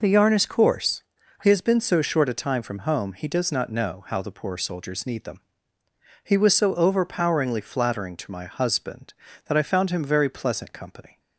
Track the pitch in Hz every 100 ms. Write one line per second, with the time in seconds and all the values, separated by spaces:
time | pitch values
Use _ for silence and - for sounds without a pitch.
0 | 202 208 214 214 - - 185 90 - -
1 | _ _ _ _ 202 202 - 233 - 170
2 | 147 165 135 120 143 127 - 101 120 143
3 | 98 90 147 175 175 135 120 113 101 92
4 | - 101 95 - 101 90 - 90 92 92
5 | 127 113 - 82 _ _ _ _ _ _
6 | _ - - 196 208 - 202 175 175 190
7 | 180 - 175 160 131 113 - - 120 113
8 | 95 87 - 90 90 - 123 - - -
9 | - _ - - - 147 147 185 190 175
10 | 139 151 143 - 131 113 - - 87 -
11 | - _ _